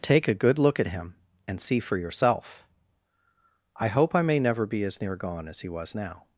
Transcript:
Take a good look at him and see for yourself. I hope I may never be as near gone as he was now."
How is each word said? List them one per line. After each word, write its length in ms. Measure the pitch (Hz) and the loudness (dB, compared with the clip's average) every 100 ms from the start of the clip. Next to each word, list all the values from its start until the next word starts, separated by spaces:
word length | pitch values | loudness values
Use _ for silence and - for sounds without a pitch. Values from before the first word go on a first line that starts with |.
Take 260 | - 139 - | 4 4 4
a 60 | |
good 240 | 101 120 143 | 2 2 4
look 220 | 143 139 | 2 2
at 80 | 110 | -4
him 280 | 90 85 - _ _ - | -4 -10 -16 _ _ -10
and 140 | 92 | -4
see 200 | - 123 | 0 -2
for 160 | - 95 | 0 -4
yourself. 680 | 85 - 123 98 - - _ _ _ _ _ _ _ _ _ _ _ - | -4 2 2 2 -6 -20 _ _ _ _ _ _ _ _ _ _ _ -2
I 120 | 113 | 0
hope 260 | 113 160 | 2 4
I 80 | 180 | 4
may 160 | 165 151 | 2 2
never 280 | 123 113 107 | 2 0 -2
be 160 | 110 | -2
as 180 | 101 - | -2 -4
near 160 | 101 92 | -6 -6
gone 320 | 92 85 80 | -6 -8 -8
as 120 | 80 | -10
he 80 | 92 | -8
was 260 | 85 82 | -8 -8
now." 320 | 107 98 82 _ | -8 -8 -12 _